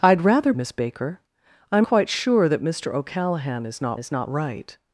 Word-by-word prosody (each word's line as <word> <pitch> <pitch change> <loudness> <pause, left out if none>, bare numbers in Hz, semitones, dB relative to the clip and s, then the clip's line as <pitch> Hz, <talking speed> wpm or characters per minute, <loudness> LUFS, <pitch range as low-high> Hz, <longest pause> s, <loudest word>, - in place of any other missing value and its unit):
"I'd 185 -2 +7
rather 270 +8 +5
Miss 125 0 -5
Baker. 125 +8 -5 0.5
"I 205 - +2
am 215 +2 +6
quite 225 -4 +3
sure 210 -2 +3
that 150 - 0
Mister 160 -4 -3
O'Callaghan 140 -6 -3
is 115 +4 -10
not 120 -2 -4
is 120 +5 -11
not 130 -1 -3
right." 145 -2 -6
155 Hz, 195 wpm, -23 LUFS, 125-195 Hz, 0.5 s, I'd